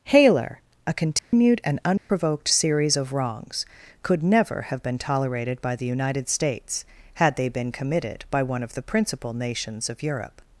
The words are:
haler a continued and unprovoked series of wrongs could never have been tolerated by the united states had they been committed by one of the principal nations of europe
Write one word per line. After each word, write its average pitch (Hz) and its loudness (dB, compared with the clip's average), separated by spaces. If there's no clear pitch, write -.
haler 254 6
a 160 -2
continued 233 4
and 143 0
unprovoked 170 0
series 151 2
of 135 -4
wrongs 123 -4
could 170 0
never 190 2
have 131 -6
been 127 -4
tolerated 127 -2
by 123 -4
the 123 -6
united 131 -2
states - -4
had 151 2
they 127 -2
been 123 -4
committed 139 -4
by 139 0
one 127 -2
of 113 -12
the - -8
principal 139 -2
nations 117 -6
of 120 -10
europe 147 -6